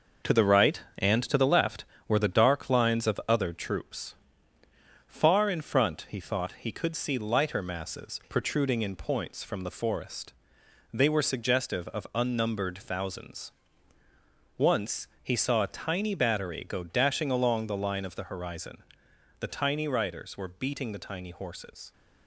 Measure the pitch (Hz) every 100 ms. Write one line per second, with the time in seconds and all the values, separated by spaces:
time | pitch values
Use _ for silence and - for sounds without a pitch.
0 | _ _ - 117 101 101 117 - - -
1 | 98 113 - 131 135 165 104 - - -
2 | - 107 101 101 120 143 - 123 117 117
3 | 110 101 - 110 90 85 - 101 - -
4 | - - _ _ _ _ _ _ - -
5 | _ - 156 196 208 175 - 135 104 82
6 | - 101 - 95 90 - 117 - 165 160
7 | - 131 107 120 151 107 90 85 80 -
8 | - - - 123 - 151 135 120 104 95
9 | - 127 87 - - 95 92 - 117 95
10 | 92 - - _ _ _ _ _ _ 110
11 | 147 151 143 123 120 127 - 95 85 107
12 | - 117 123 120 113 104 95 90 - 92
13 | 95 - - - - _ _ _ _ _
14 | _ _ _ _ _ - 147 165 208 -
15 | - _ - 123 - 117 101 - - 175
16 | 214 175 120 107 92 80 - 95 87 123
17 | 135 - 143 127 123 113 110 101 101 98
18 | 98 - 95 92 87 85 - - - _
19 | _ _ _ _ - - 139 151 151 127
20 | 98 82 - - 92 90 131 143 123 101
21 | - 95 90 87 92 - - - - _
22 | _ _